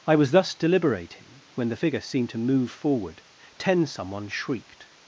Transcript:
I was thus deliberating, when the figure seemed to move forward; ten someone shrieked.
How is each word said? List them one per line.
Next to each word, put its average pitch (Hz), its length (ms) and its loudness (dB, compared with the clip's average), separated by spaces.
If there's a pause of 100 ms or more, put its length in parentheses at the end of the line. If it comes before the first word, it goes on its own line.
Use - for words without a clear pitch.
I 160 80 6
was 147 160 4
thus 180 240 4
deliberating, 160 880 -2 (100)
when 120 160 -2
the 117 60 -2
figure 135 280 -2
seemed 120 280 -2
to 117 100 -8
move 123 320 2
forward; 113 520 -4 (360)
ten 180 260 2
someone 101 440 -8
shrieked. - 580 -8 (200)